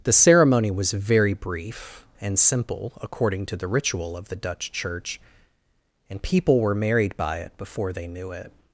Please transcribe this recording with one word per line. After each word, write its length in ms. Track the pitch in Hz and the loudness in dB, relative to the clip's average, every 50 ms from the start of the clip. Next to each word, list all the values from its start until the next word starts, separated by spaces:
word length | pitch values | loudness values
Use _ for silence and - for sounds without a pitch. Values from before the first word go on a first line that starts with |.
| _ | _
The 100 | 127 117 | 4 6
ceremony 580 | - - 170 170 175 160 139 127 120 110 104 | 8 8 8 8 8 8 6 6 4 2 0
was 220 | 92 98 98 - - | -2 -2 -2 -2 -2
very 400 | 101 101 107 117 110 104 101 98 | -2 0 2 4 4 4 2 0
brief 720 | - - 95 90 82 82 107 120 - - - - - _ _ _ _ | -2 -6 -8 -8 -8 -8 -12 -14 -14 -16 -18 -18 -20 _ _ _ _
and 200 | - 104 98 98 | -6 -2 2 4
simple 540 | - - 135 123 117 - - 95 101 117 _ - | 4 4 4 2 -4 -6 -8 -8 -8 -12 _ -12
according 440 | - - - - 123 107 95 95 101 | -14 -14 -4 -2 -2 -2 -2 -4 -8
to 80 | - 104 | -8 -8
the 120 | 90 92 | -8 -6
ritual 500 | 92 104 139 - - - 90 82 85 85 | -4 -4 -2 -2 -2 -4 -4 -6 -8 -8
of 120 | 87 98 - | -10 -10 -10
the 60 | - | -10
Dutch 360 | 92 - 90 87 _ - - | -8 -8 -8 -8 _ -12 -10
Church 480 | - - - 92 87 87 - - - - - _ _ _ _ _ _ _ _ _ _ _ _ _ _ _ _ _ | -10 -8 -8 -8 -10 -10 -10 -12 -14 -14 -16 _ _ _ _ _ _ _ _ _ _ _ _ _ _ _ _ _
and 120 | 101 101 | -12 -10
people 380 | - - 180 185 175 160 135 123 | -4 0 0 0 4 4 2 4
were 160 | 110 101 104 | 2 0 0
married 400 | 104 107 107 117 117 104 98 - | 0 0 0 2 2 0 0 -2
by 220 | - 82 78 80 | -4 -4 -4 -4
it 140 | 85 90 - _ | -6 -10 -14 _
before 340 | - 98 - - - 101 92 | -16 -16 -12 -8 -6 -6 -6
they 160 | 90 90 85 | -6 -8 -10
knew 240 | 85 87 90 92 92 | -10 -12 -12 -12 -12
it. 200 | 90 90 92 87 _ _ _ _ | -12 -12 -14 -16 _ _ _ _